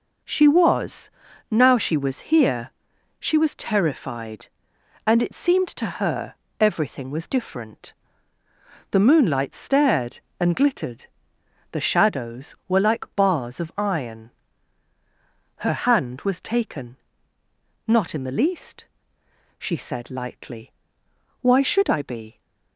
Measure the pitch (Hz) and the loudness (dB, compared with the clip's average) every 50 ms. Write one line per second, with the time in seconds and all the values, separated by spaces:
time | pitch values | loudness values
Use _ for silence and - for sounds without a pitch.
0 | _ _ _ _ _ - - - 302 294 285 349 359 247 139 123 98 - - - | _ _ _ _ _ -10 2 4 6 6 6 6 4 4 2 0 -2 -6 -8 -10
1 | - - _ _ _ - - - _ _ 208 220 254 262 254 226 - - 165 143 | -10 -14 _ _ _ -20 -20 -20 _ _ 2 4 6 6 4 2 2 0 0 0
2 | 135 135 131 - - - 311 330 262 156 127 120 117 - _ _ _ _ _ _ | 0 -2 -4 -6 -2 2 4 4 4 4 0 -2 -8 -12 _ _ _ _ _ _
3 | _ _ _ _ - - - 311 320 302 - - - - 214 208 180 156 - - | _ _ _ _ -4 0 2 2 2 0 -2 -6 -6 -2 0 2 2 0 -2 -4
4 | - 139 120 117 113 110 110 - - _ _ _ _ _ _ _ _ _ _ _ | -8 -8 -8 -8 -8 -10 -10 -12 -16 _ _ _ _ _ _ _ _ _ _ _
5 | _ 214 226 233 226 - - - - - 349 370 370 - - - 233 180 - - | _ 2 2 2 2 -2 -6 -4 0 2 2 2 2 -2 -4 -6 -6 -8 -4 -2
6 | 208 175 135 117 110 110 - _ _ _ _ _ 160 160 165 - 151 - - - | -2 -2 -2 -2 -6 -8 -12 _ _ _ _ _ 0 0 2 0 -4 -4 -4 -10
7 | 127 131 143 160 - - - 254 - - - 127 110 110 107 _ - - _ _ | -8 -6 -6 -6 -4 -2 -2 -4 -4 -4 -10 -10 -10 -10 -14 _ -20 -20 _ _
8 | _ _ _ _ _ _ _ _ _ _ _ _ _ _ - - _ _ - 190 | _ _ _ _ _ _ _ _ _ _ _ _ _ _ -20 -20 _ _ 0 4
9 | 196 240 311 330 254 175 143 131 139 - - - - - 269 277 302 269 180 135 | 4 6 6 6 4 4 2 0 -2 -2 -4 -8 -2 0 2 2 4 4 2 2
10 | 123 123 - - _ _ _ _ 175 175 170 - 277 285 - - 165 127 117 - | 0 -4 -10 -14 _ _ _ _ 0 0 2 2 2 0 0 -2 -8 -8 -8 -12
11 | - _ _ _ _ _ _ _ _ _ _ _ _ _ - 156 - - - 175 | -18 _ _ _ _ _ _ _ _ _ _ _ _ _ -6 -4 -4 0 2 4
12 | 196 214 170 139 120 117 117 123 143 - - _ _ _ 180 190 196 214 233 240 | 4 4 2 -2 -6 -6 -10 -10 -12 -14 -16 _ _ _ 0 2 2 2 0 0
13 | - _ _ - 196 196 175 139 120 120 127 - 170 165 _ - 208 208 185 156 | -6 _ _ 0 2 2 2 0 -2 -6 -6 -6 -8 -6 _ -4 -2 -2 -2 -2
14 | 127 117 113 113 110 120 _ _ _ _ _ _ _ _ _ _ _ _ _ _ | -4 -6 -10 -12 -16 -20 _ _ _ _ _ _ _ _ _ _ _ _ _ _
15 | _ _ _ _ _ _ _ _ _ _ _ _ - 170 151 - - 247 240 196 | _ _ _ _ _ _ _ _ _ _ _ _ -4 -4 -4 -2 2 2 2 2
16 | 135 120 123 131 - 196 180 - - - 220 240 220 _ - 156 123 117 123 _ | 2 -4 -10 -6 -4 -4 -4 -4 -6 -2 -2 -2 -2 _ -8 -10 -10 -12 -16 _
17 | _ _ _ _ _ _ _ _ _ _ _ _ _ _ _ _ _ - 226 233 | _ _ _ _ _ _ _ _ _ _ _ _ _ _ _ _ _ 2 2 2
18 | 175 - - 143 131 131 131 160 262 349 359 - - - - - - _ _ _ | 2 0 -6 -6 -4 -4 -2 0 0 0 -2 -6 -12 -16 -18 -20 -20 _ _ _
19 | _ _ _ _ _ _ _ _ _ _ _ _ - - 175 143 - - 147 120 | _ _ _ _ _ _ _ _ _ _ _ _ -6 -6 -6 -6 -4 -8 -8 -8
20 | 120 - 127 131 123 123 - _ - - 127 113 110 _ _ _ _ _ _ _ | -8 -8 -8 -8 -8 -8 -10 _ -14 -14 -12 -14 -14 _ _ _ _ _ _ _
21 | _ _ _ _ _ _ _ _ - 247 247 269 269 - - 392 403 - 196 151 | _ _ _ _ _ _ _ _ 2 4 4 4 2 2 0 2 2 2 0 -2
22 | 143 - 123 113 110 110 _ _ _ _ _ _ _ _ _ | -4 -6 -8 -10 -10 -14 _ _ _ _ _ _ _ _ _